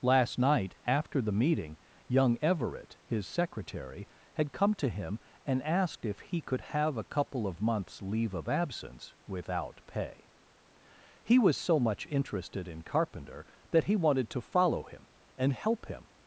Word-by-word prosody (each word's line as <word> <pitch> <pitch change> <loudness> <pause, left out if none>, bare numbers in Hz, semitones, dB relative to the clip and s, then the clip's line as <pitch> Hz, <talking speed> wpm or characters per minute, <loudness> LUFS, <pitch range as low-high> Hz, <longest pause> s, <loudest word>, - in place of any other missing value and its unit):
Last 125 -1 +4
night, 125 -8 +3
after 140 +2 +2
the 110 -4 0
meeting, 105 - +1 0.3
young 125 -2 +5
Everett, 155 -6 -1
his 105 -4 -2
secretary, 100 - -4 0.3
had 150 -3 0
come 200 +9 +3
to 135 -9 0
him 105 0 -5 0.3
and 130 -2 0
asked 170 -4 0
if 105 -1 -3
he 175 -2 -3
could 130 -4 -3
have 150 -1 0
a 110 - -3
couple 135 -7 -1
of 90 -2 -6
months' 110 -5 -1
leave 110 +1 -1
of 80 -4 -5
absence - - -3
without 90 -3 -5
pay. - - -7 0.9
He 245 +2 +7
was 205 - +5
so 165 -4 +3
much 115 -1 0
interested 100 - -3
in 80 -1 -10
Carpenter - - -2 0.3
that 165 -1 +5
he 205 - +3
wanted 145 - +3
to 125 - -3
follow 180 +3 +3
him - - -17 0.3
and 130 +2 +2
help 220 - -1
him! - - -10
130 Hz, 160 wpm, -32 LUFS, 105-155 Hz, 0.9 s, He